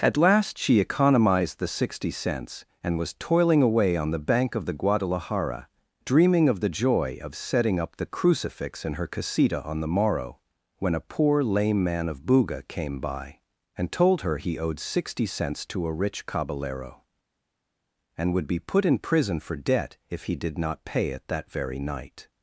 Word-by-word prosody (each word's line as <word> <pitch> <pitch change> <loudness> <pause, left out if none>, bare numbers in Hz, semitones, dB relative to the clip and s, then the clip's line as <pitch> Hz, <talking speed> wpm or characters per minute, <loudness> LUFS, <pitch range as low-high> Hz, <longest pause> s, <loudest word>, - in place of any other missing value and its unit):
At - - +4
last 195 +6 +5
she 125 -6 +4
economized 110 - +4
the - - -2
sixty - - -3
cents - - -5 0.2
and 85 -1 -1
was 85 - -4
toiling 170 -2 +4
away 110 -7 +4
on 75 -2 -1
the 80 -2 -4
bank 125 +5 +2
of 110 -7 -3
the - - -3
Guadalajara, 95 +2 -1 0.4
dreaming 165 +2 +6
of 110 -7 0
the 105 - 0
joy 120 +9 0
of - - -10
setting 115 -7 +1
up 85 - -6
the - - -4
crucifix 175 -4 -1
in - - -3
her - - -4
casita - - 0
on 80 +1 -5
the 80 - -3
morrow, 90 - 0 0.4
when 90 -4 0
a 80 - -6
poor 145 -1 +3
lame 105 -3 +2
man 85 -1 -1
of 75 -1 -10
Buga 130 +3 +3
came 70 -2 -6
by 70 +1 -7 0.4
and 90 -1 -3
told 180 0 +4
her 80 -4 -1
he 80 +3 -4
owed 80 -2 -4
sixty - - -2
cents - - -4
to 85 - -4
a 80 - -3
rich 95 +5 -3
caballero, 65 -3 -6 1.1
and 90 +2 0
would 90 - -1
be 85 -2 -1
put 195 +1 +1
in 145 -9 +4
prison 135 - +1
for 85 - -7
debt 70 - -1
if - - -7
he - - -3
did 85 -2 -5
not 80 -1 -4
pay - - -1
it 65 0 -8
that - - -5
very 65 -1 -4
night. 70 -2 -8
90 Hz, 185 wpm, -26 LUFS, 80-130 Hz, 1.1 s, dreaming